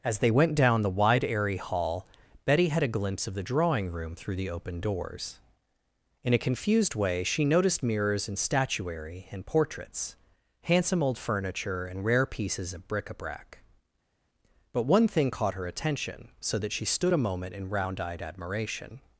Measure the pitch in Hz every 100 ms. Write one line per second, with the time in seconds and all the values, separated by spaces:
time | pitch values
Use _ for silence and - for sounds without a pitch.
0 | 127 107 120 117 165 147 127 113 104 92
1 | 104 127 - 110 101 92 - 90 82 87
2 | - - - - - 147 180 156 139 113
3 | 98 95 - 98 98 135 170 127 92 85
4 | 82 82 - 92 92 85 - 87 104 92
5 | - - - - _ _ _ _ _ _
6 | _ _ 127 120 - 127 - 226 202 110
7 | 98 90 92 - 143 165 185 170 120 107
8 | 104 104 - 98 - 139 131 - 87 82
9 | 78 90 - 98 - 156 147 - - -
10 | - - _ _ _ _ - 180 175 180
11 | 139 123 - 101 95 - 101 92 90 95
12 | 104 123 135 - 98 - 90 87 - 107
13 | - - 80 - - - - _ _ _
14 | _ _ _ _ _ _ _ 123 123 196
15 | 226 165 135 - 104 92 90 - 156 143
16 | - - - _ - 110 101 - 110 -
17 | 180 170 110 90 92 98 95 101 95 95
18 | 87 85 82 - 87 104 110 - - 127
19 | _